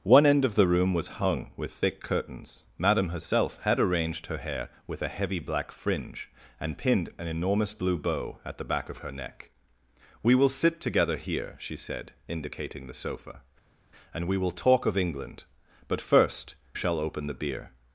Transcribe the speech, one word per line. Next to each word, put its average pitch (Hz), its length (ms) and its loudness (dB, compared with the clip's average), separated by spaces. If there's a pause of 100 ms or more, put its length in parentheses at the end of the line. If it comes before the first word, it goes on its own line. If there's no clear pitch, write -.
One 131 220 8
end 143 200 6
of 107 100 -2
the 104 100 8
room 90 300 2
was - 240 -4
hung 78 360 -2
with 76 160 -6
thick - 300 -2
curtains. - 640 -6 (140)
Madame 98 320 2
herself 87 540 -2
had 113 160 2
arranged 85 480 0
her 76 100 -4
hair 69 320 -6 (180)
with 76 140 -6
a 73 80 -4
heavy 95 300 -2
black 73 320 -4
fringe, 76 580 -6 (280)
and 76 200 -4
pinned 113 400 2
an 87 100 -6
enormous 95 460 0
blue 92 240 0
bow 71 480 -4
at - 100 -8
the - 80 -10
back 73 240 -2
of 71 120 -10
her 71 120 -8
neck. - 400 -12 (720)
"We 123 120 6
will 135 120 6
sit 165 320 2
together 85 380 2
here," 71 400 -4
she - 180 -8
said, - 380 -8 (160)
indicating 73 580 -6
the 67 60 -10
sofa, - 480 -8 (680)
"and 85 160 -4
we 95 120 2
will 92 120 2
talk 127 360 2
of 95 100 0
England. 69 460 -4 (440)
But - 140 0
first - 540 4 (180)
shall 85 240 0
open 78 300 -4
the 71 60 -4
beer." 62 380 -6 (240)